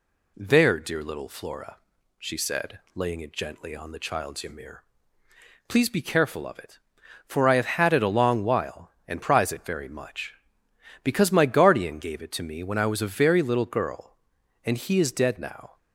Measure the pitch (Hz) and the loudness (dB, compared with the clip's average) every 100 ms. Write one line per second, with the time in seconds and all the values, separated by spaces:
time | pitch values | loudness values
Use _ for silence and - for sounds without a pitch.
0 | _ _ _ - 98 143 156 82 80 80 | _ _ _ -18 4 6 6 2 -4 -8
1 | 76 76 69 - 87 69 - - _ _ | -6 -10 -12 -12 -12 -10 -14 -18 _ _
2 | _ _ - - - 71 - - _ 90 | _ _ -10 -6 -4 -4 -6 -14 _ -6
3 | 90 82 76 - 78 78 82 76 80 80 | -4 -4 -8 -8 -8 -10 -12 -12 -12 -12
4 | - 82 73 71 76 71 64 - _ _ | -8 -6 -8 -12 -14 -16 -18 -20 _ _
5 | _ _ _ _ - _ _ 233 233 180 | _ _ _ _ -20 _ _ 0 2 -2
6 | - 165 151 - 67 - - - _ _ | 0 0 0 -4 -10 -12 -20 -20 _ _
7 | - - _ 143 131 127 120 - 170 160 | -20 -20 _ 2 4 4 2 2 4 4
8 | 104 107 120 117 101 123 71 - 87 _ | 2 4 4 2 0 0 -2 -12 -20 _
9 | - 85 - 135 95 80 - 78 67 73 | -14 -8 2 4 4 -4 -8 -8 -8 -14
10 | - - - _ _ _ _ _ - - | -14 -12 -14 _ _ _ _ _ -20 -6
11 | - - 196 180 143 135 185 139 85 76 | -4 2 4 6 6 8 6 6 0 -6
12 | 82 76 82 - 82 78 90 104 107 107 | -10 -10 -10 -8 -8 -8 -4 0 0 0
13 | 107 95 147 180 135 120 117 113 80 65 | -4 2 2 4 2 0 0 -2 -4 -6
14 | - _ _ _ _ _ - 120 - 190 | -16 _ _ _ _ _ -6 -4 0 2
15 | 143 - 127 117 73 - - _ _ | 2 2 0 0 -10 -12 -20 _ _